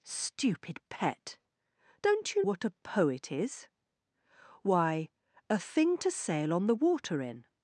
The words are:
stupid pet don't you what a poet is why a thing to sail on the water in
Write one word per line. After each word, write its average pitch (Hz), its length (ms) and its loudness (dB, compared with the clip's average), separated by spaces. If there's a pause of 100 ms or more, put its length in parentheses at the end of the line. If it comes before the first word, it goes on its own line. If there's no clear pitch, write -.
stupid - 760 -4 (100)
pet - 480 -6 (640)
don't 415 340 0
you 392 120 2
what 202 240 0
a 208 60 0 (140)
poet 143 480 0
is 180 340 -6 (960)
why 165 460 2 (420)
a 208 80 2
thing 339 400 2
to 370 140 0
sail 156 400 -2
on 190 160 2
the 226 100 2
water 285 420 0
in 120 240 -8 (180)